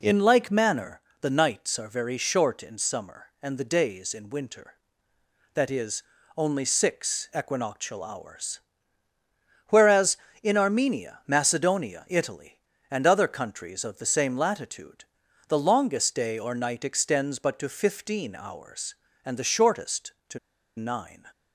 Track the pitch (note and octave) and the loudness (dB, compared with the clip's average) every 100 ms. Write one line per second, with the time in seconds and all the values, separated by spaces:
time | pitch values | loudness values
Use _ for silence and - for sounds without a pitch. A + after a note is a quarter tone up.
0 | G#3 G3+ G3+ B3 A#3+ G3+ A3 C#3 F#2 - | 4 4 6 4 4 2 2 0 -6 -16
1 | _ _ C#3 C#3 D#3 G2 - - G#2+ A#2+ | _ _ -2 2 2 0 -6 -6 -6 -6
2 | A#2+ B2+ - F#3+ D3 G#2+ E2 - - B2 | -4 -4 0 2 2 0 -14 -6 -4 -4
3 | F#2+ - - _ C#3 C3 A#2+ E3+ C#3 F#2 | -8 -18 -20 _ -10 -6 -2 0 0 -2
4 | F#2+ A2+ G#2 C#3+ B2+ - - _ _ _ | -10 -10 -8 -8 -8 -14 -20 _ _ _
5 | _ _ _ _ _ - C3 C3+ A2 - | _ _ _ _ _ -2 0 -2 -4 -8
6 | _ _ _ - D#3 C#3+ B2+ - G3 - | _ _ _ -4 -2 0 0 2 2 0
7 | - - - D#3 - C3 A2 - - G#2 | -6 -6 -6 -8 -4 -4 -4 -6 -10 -8
8 | F2+ G2 D#2+ E2 - - _ _ _ _ | -10 -12 -14 -12 -12 -12 _ _ _ _
9 | _ _ _ _ _ _ _ G#3+ G#3+ G3 | _ _ _ _ _ _ _ 8 8 6
10 | F#3+ - - _ G#3+ G#3 G3 A3 C4+ D3+ | 4 -2 -10 _ 0 2 2 2 0 -2
11 | F2 - - C#3+ C#3+ D#3+ F3+ F#3+ A#2+ E2+ | -8 -16 0 2 2 2 2 0 -4 -12
12 | - F3 D#3+ E2 D2 _ _ _ _ C3+ | -4 -2 -2 -12 -18 _ _ _ _ 2
13 | D3 F#3+ F3 - A#2 - F2 F#2 A2+ G2 | 4 4 2 -2 -8 -8 -12 -8 -8 -6
14 | - D#3 C3+ B2+ E3 G3+ B2 - D2+ - | 0 0 0 0 -2 -2 -8 -14 -16 -20
15 | - _ _ _ _ D3+ D3+ B3 C4+ B2+ | -20 _ _ _ _ 2 4 4 4 0
16 | - - A2+ A2 A2+ B2 A#2+ A#2+ C#3 - | -2 0 -4 -4 -4 -2 -4 -4 -4 -2
17 | - C#3+ C#3 C3 C#3 - C#3+ - G3+ G3+ | 2 2 0 -2 -2 -2 -8 0 0 0
18 | - G#3+ C3 F#2 G3+ F#3 - - - - | -6 -6 -6 -10 -12 -14 -16 -12 -12 -14
19 | _ _ C3+ B2 B2+ - A3+ - - - | _ _ -8 -4 -2 4 4 4 -6 -8
20 | - _ _ B2 _ _ _ - A2+ A#2+ | -10 _ _ -16 _ _ _ -10 -6 -6
21 | E2 F2 - _ _ | -8 -20 -20 _ _